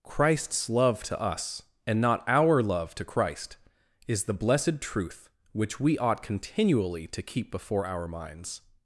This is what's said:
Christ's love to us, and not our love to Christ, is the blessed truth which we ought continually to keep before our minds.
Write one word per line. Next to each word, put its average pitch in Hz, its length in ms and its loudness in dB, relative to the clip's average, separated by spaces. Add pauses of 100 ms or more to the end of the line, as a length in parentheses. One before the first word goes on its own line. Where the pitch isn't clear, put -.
Christ's - 640 0
love 120 340 4
to - 160 -6
us, - 440 -4 (220)
and 110 160 2
not 117 260 2
our 147 360 6
love 87 320 -2
to - 100 -6
Christ, - 520 -2 (500)
is 110 160 0
the 110 100 -2
blessed 139 480 0
truth - 480 -6 (220)
which 107 280 -2
we 147 180 4
ought 117 260 0
continually 101 840 0
to - 140 -8
keep - 300 -6
before 98 340 -2
our 87 220 -4
minds. 82 540 -10 (240)